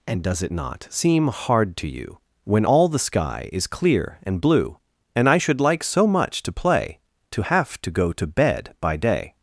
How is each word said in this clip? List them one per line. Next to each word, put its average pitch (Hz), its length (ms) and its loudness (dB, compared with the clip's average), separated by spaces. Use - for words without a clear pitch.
"And 90 180 -4
does 92 200 -2
it 78 80 -4
not - 400 -8
seem 160 380 2
hard 110 500 0
to 80 100 -8
you, 64 320 -10
When 107 220 2
all 147 260 4
the 147 100 -2
sky 65 520 -4
is 92 160 -4
clear 135 560 0
and 95 180 -2
blue, 135 380 2
And 127 140 4
I 160 100 4
should 143 200 0
like 151 240 2
so 208 240 2
much 190 360 0
to 90 100 -6
play, - 480 -2
To 107 120 -2
have 170 420 -2
to - 80 -6
go 87 220 0
to - 140 -4
bed 104 540 0
by 78 160 0
day?" 92 360 -2